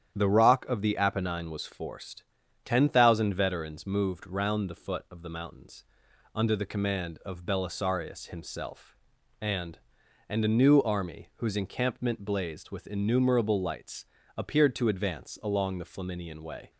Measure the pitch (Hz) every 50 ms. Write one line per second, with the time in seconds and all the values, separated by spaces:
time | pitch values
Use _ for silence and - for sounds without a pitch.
0 | _ _ _ 101 101 98 101 110 113 120 131 - - - 123 104 101 107 101 -
1 | 101 98 - 101 92 92 87 85 85 82 78 73 - - - - 82 73 55 -
2 | - - - - _ _ _ _ _ _ _ _ _ - 117 127 143 143 - 123
3 | 120 120 113 107 110 101 95 90 98 95 90 85 80 78 78 78 - 98 98 101
4 | 101 95 90 - - 90 92 95 101 104 107 107 101 90 85 - - - 92 -
5 | - _ - 85 82 82 82 82 85 78 - 65 - - - - _ _ _ _
6 | _ _ _ _ _ _ _ 110 113 107 110 95 101 - - 104 101 101 98 95
7 | 87 85 82 - - 95 95 87 87 90 98 95 92 85 - - 101 92 92 90
8 | 80 - - - - - - 85 80 - - - 76 - - - - - _ _
9 | _ _ _ _ _ _ _ _ 107 107 101 92 87 85 82 - _ _ _ _
10 | _ _ _ _ _ - 98 110 107 107 110 117 131 143 147 143 104 110 104 101
11 | 95 85 73 69 - _ _ _ 120 113 98 104 98 - - - 123 127 - _
12 | 123 120 117 - 101 101 101 98 92 85 78 - - - 98 - - - 104 101
13 | 101 107 120 127 131 127 127 123 110 104 107 98 92 87 76 58 - - - -
14 | - _ _ _ _ _ _ - 110 - - 151 151 135 127 - 127 110 101 92
15 | 101 95 82 67 - - - - - 107 101 98 98 95 95 90 85 - - -
16 | 92 90 90 87 85 82 78 78 78 80 71 58 - - _